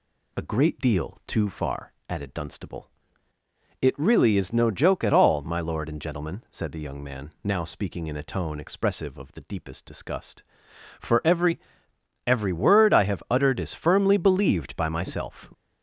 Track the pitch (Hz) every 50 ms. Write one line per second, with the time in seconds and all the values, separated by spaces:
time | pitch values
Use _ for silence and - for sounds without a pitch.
0 | _ _ _ _ _ _ _ 101 80 - 104 113 143 165 - _ - 127 110 87
1 | 69 60 - _ _ - - 110 104 101 - - 87 71 57 - - - _ _
2 | _ - 90 78 71 67 _ - 76 73 - - - 76 - 60 - _ _ _
3 | _ _ _ _ _ _ _ _ _ _ _ _ _ _ _ _ - 131 - -
4 | 147 202 240 196 135 113 104 98 95 - 113 117 117 117 98 95 139 185 190 -
5 | - 104 123 180 175 104 80 73 73 80 85 87 82 82 80 78 78 73 76 76
6 | - 78 71 71 76 78 90 117 _ _ - - 85 78 78 80 76 71 69 71
7 | 71 69 67 67 69 78 _ _ - 101 101 90 85 - - _ 104 87 - 87
8 | 82 78 73 73 76 - - 98 87 80 76 73 76 - - - - 104 - -
9 | 80 71 65 67 65 67 _ 78 71 _ 101 87 _ 73 67 - - - - -
10 | - - 73 65 - - - - _ _ _ _ _ _ - - - - - -
11 | - - 120 113 - 160 175 170 175 170 - _ _ _ _ _ _ _ _ _
12 | _ _ _ _ _ 120 127 117 104 98 87 82 98 156 196 214 220 208 165 113
13 | 98 101 101 - - _ - 131 139 135 127 110 80 - - - - 160 185 202
14 | 196 196 202 196 170 196 185 185 208 180 104 82 67 - - - 85 80 78 82
15 | 87 - - 87 - - - - - - - _ _ _ _ _